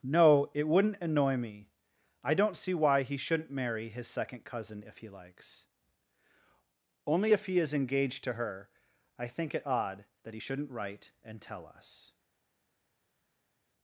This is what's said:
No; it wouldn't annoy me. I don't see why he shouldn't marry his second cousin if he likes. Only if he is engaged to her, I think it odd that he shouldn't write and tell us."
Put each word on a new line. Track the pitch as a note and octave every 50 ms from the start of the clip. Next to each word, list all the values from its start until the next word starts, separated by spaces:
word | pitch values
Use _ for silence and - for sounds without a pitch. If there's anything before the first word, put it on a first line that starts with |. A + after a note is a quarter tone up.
| -
No; | C3 D3 E3+ E3+ D#3 D3 C#3+ C#3+ - -
it | D3 D3+
wouldn't | D#3 D#3+ F#3 G#3 G#3+ G3+ -
annoy | F3+ E3 D#3 D3 C#3+ C3+ C3+
me. | B2+ A#2+ A2 G#2 G#2 G#2 _ _ _ _ _ _ _ _ _ _ _ -
I | B2 D3+
don't | F3+ G#3 G#3+ F3+
see | - - F#3 F#3
why | D#3+ D#3 C#3+ C#3 C#3 C3+
he | A2+ C#3
shouldn't | C3+ - - E3 D#3 D#3+ -
marry | C#3 C3+ B2+ A#2+ A2+ A2 A2+ A2+
his | G2+ B2 A#2
second | - - B2 A2 - B2+ A#2 _
cousin | - - A#2 G#2 - G#2+ G#2 G2
if | G#2+ G2+ -
he | A2+ G#2
likes. | G2 F#2+ F2+ F2+ F2+ - - - - - - _ _ _ _ _ _ _ _ _ _ _ _ _ _ _ _ _ _ _ _ _ _ _ _ _ _ _ _
Only | D3 D3+ F#3 G#3 A3
if | G#3+ G#3+ -
he | - F#3
is | F3+ E3 C#3 D3
engaged | C#3+ C3+ A#2+ C3+ C#3 C#3 C3 - - -
to | C3 A2+
her, | A2+ A#2+ G#2+ F#2+ F#2+ G2+ _ _ _ _ _ _ _ _ _ _
I | - B2
think | A#2 - - E3 D3 -
it | D3 -
odd | C#3+ C3 A#2+ G#2+ G2 F#2+ G2 G#2 _ _ _ _
that | A#2+ G#2+
he |
shouldn't | A2 - - C#3 C#3 D3+ D3
write | C3 A#2 G2+ G2+ G2+ G2+ - - _ _ _
and | A2+ A2 A2
tell | - - A2 F#2 E2
us." | D2 - - - - - - - - _ _ _ _ _ _ _ _ _ _ _ _ _ _ _ _ _ _ _ _ _ _ _ _ _ _ _ _ _ _ _ _ _ _